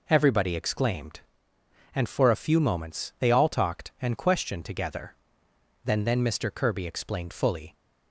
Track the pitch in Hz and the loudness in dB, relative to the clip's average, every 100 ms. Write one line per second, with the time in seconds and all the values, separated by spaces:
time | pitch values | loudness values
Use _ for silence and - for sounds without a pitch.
0 | _ 156 143 107 92 82 - - 131 82 | _ 4 6 4 0 -2 -4 -2 -2 -2
1 | 73 - _ _ _ _ _ _ _ 143 | -10 -16 _ _ _ _ _ _ _ -4
2 | 120 - 127 110 - 160 143 85 80 - | -2 4 4 4 2 2 2 0 -4 -10
3 | - _ 123 120 156 - 92 - - _ | -12 _ 2 4 4 2 -2 -2 -14 _
4 | 123 117 180 185 - 92 - 95 82 - | -4 0 0 0 -2 -8 -6 -6 -4 -6
5 | 87 _ _ _ _ _ _ _ 123 107 | -12 _ _ _ _ _ _ _ -2 0
6 | 104 123 120 - 107 - 127 98 87 - | 2 2 0 -2 -6 -2 -2 -2 -6 -8
7 | - 95 87 - 123 85 - _ _ _ | -6 -6 -6 -2 -2 -2 -10 _ _ _
8 | _ | _